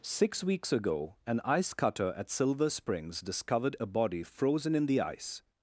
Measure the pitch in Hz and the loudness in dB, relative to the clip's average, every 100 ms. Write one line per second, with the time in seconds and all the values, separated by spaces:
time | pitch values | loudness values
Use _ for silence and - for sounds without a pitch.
0 | - - 208 - 185 185 - 127 101 78 | -6 2 2 2 0 0 2 2 2 0
1 | 78 - - 117 117 156 185 - 113 - | -4 -8 -2 -2 2 2 0 0 0 2
2 | 92 90 101 - 135 139 151 - - 90 | -2 -2 -8 0 0 2 0 -2 -4 -4
3 | 80 85 92 95 - 117 131 - 104 107 | -4 -8 -6 -6 0 0 0 -2 -4 0
4 | 113 87 85 - 135 151 156 156 147 131 | 0 -2 -8 0 2 2 2 0 4 2
5 | 78 76 - - _ _ | 2 -6 -12 -14 _ _